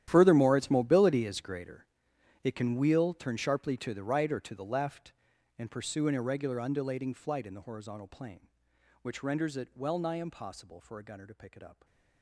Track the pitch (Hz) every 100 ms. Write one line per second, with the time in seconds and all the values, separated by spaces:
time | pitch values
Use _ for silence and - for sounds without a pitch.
0 | - 170 185 156 131 139 - 131 120 175
1 | 196 135 110 98 - 90 85 - _ _
2 | _ _ _ _ 135 - 123 120 147 160
3 | 170 170 135 113 - 139 - 127 - 101
4 | 98 139 151 127 - 98 98 131 143 -
5 | - _ _ _ _ - 113 123 - 156
6 | 151 135 120 139 139 123 123 143 135 131
7 | 131 123 - 143 104 98 110 107 107 104
8 | 98 - 127 90 _ _ _ _ _ _
9 | 123 - 139 151 160 139 123 123 139 175
10 | 165 165 170 - 101 - 90 87 - 107
11 | 107 101 98 107 98 - 82 - _ _
12 | _ _